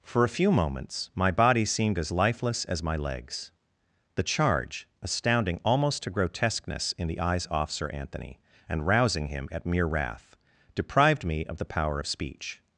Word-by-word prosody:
For 120 - +2
a 120 - +4
few 180 - +3
moments 70 - -1
my 95 +1 +3
body 115 +4 +5
seemed 105 -1 +1
as 80 -1 -3
lifeless 115 +6 +1
as 90 -4 -4
my 80 0 -1
legs. 65 -4 -6 0.6
The - - 0
charge, - - +1
astounding 115 -8 +1
almost 140 +5 +2
to - - -4
grotesqueness 100 +3 -1
in 85 - -3
the 80 +2 -5
eyes 90 0 0
off 75 -2 -1
Sir - - -3
Anthony, 70 -2 -10 0.3
and 80 -1 -4
rousing 105 -7 +3
him 70 -1 -7
at 85 - -8
mere 85 0 +1
wrath, 75 -5 -4 0.4
deprived 145 -1 +4
me 80 -2 -3
of 80 - -9
the - - -5
power 75 -2 -2
of 75 - -5
speech. - - -6
90 Hz, 175 wpm, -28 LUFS, 80-115 Hz, 0.6 s, body